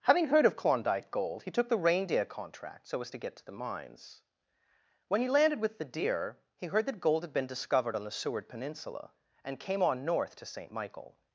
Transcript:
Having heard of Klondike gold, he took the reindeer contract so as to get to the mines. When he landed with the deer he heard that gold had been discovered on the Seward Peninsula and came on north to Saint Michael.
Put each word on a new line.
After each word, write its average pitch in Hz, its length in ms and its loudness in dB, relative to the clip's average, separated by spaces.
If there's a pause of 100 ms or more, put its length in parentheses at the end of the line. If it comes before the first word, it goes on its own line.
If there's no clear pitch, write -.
Having 311 240 6
heard 277 180 6
of - 80 4
Klondike 110 560 2
gold, 95 320 -2
he 180 80 -8
took 240 180 0
the 226 80 2
reindeer 170 480 2
contract 85 640 -12
so 131 140 -4
as 120 100 -8
to - 80 -10
get 104 180 -8
to - 100 -20
the 104 60 -14
mines. 98 720 -10 (880)
When 208 100 2
he 247 100 0
landed 294 300 4
with 214 180 -2
the 160 80 -4
deer 113 520 -2 (180)
he 180 120 -8
heard 202 180 0
that 220 160 -6
gold 160 220 2
had 151 100 -12
been 131 140 0
discovered 123 500 0
on 104 80 -2
the 107 80 -6
Seward 117 360 -4
Peninsula 123 640 -10 (320)
and 135 160 -8
came 196 220 -2
on 135 240 2
north 147 300 0
to - 100 -14
Saint - 260 -12
Michael. - 480 -10 (160)